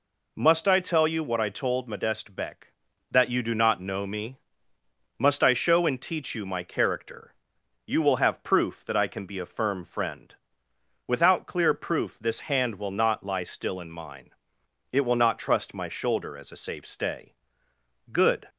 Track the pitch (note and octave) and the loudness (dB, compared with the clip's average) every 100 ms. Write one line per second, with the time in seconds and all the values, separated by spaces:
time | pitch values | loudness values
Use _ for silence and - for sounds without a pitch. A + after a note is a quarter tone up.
0 | _ _ _ - C3+ D#3+ G3 F#3 F3+ E3 | _ _ _ 2 4 4 4 2 2 2
1 | D#3+ D#3+ D3 A#2 G#2+ - C3 B2+ A#2+ G2+ | 2 0 -2 0 -2 -2 -2 -2 -4 -4
2 | A2 G#2+ - F#2 E2 - - _ _ _ | -2 -2 -8 -8 -8 -8 -20 _ _ _
3 | _ B2+ B2 B2 A#2 A2 A2+ G#2 F#2+ G2 | _ 2 4 0 0 2 2 2 -2 -4
4 | G2 G#2 A2 C3 _ _ _ _ _ _ | -4 -6 -6 -10 _ _ _ _ _ _
5 | _ _ C3+ - C3+ B2 - E3+ E3+ C3 | _ _ 0 4 2 2 2 2 2 -2
6 | - D#3+ C3+ A2+ F#2+ F#2 F2 - A2 F2 | -6 -8 -6 -6 -4 -6 -4 0 0 0
7 | - - - _ _ _ _ _ - C#3+ | -8 -18 -18 _ _ _ _ _ -2 2
8 | D3 B2+ B2+ - - F#3 G#2 - - G#2+ | 4 4 2 2 0 2 2 -4 -2 0
9 | G#2 G#2+ F#2+ G2 F2 - A2 G2 E2 - | 0 -4 -8 -6 -8 -2 -2 -2 -6 -4
10 | F2+ D2 A#1 - _ _ _ _ _ _ | -4 -6 -18 -20 _ _ _ _ _ _
11 | - A#2+ E3+ F#3 - F3+ E3+ - - E3 | -4 4 4 2 -2 0 2 0 -2 -2
12 | G#2 - A2+ - - C3+ B2 G2 G2+ G2 | -2 -2 -4 -4 -2 0 0 -2 -4 2
13 | A2+ G#2 G2 F#2+ F2+ - G#2+ F#2 E2+ E2 | 2 0 -2 -4 -4 -6 -4 -4 -8 -10
14 | D#2 C#2 B1+ _ _ _ _ _ _ C3 | -10 -14 -18 _ _ _ _ _ _ -2
15 | A#2+ A#2+ A#2 G#2+ - A#2 - G2 F2 - | 0 4 2 2 0 0 0 -6 -6 -2
16 | B2 A2 E2+ C#2+ D2+ D#2 - D#2+ - - | 0 0 -2 -10 -12 -10 -8 -8 -10 -6
17 | G2+ C#2 - _ _ _ _ _ _ _ | -4 -4 -14 _ _ _ _ _ _ _
18 | - A2+ F3+ G2 - | -6 2 2 2 -6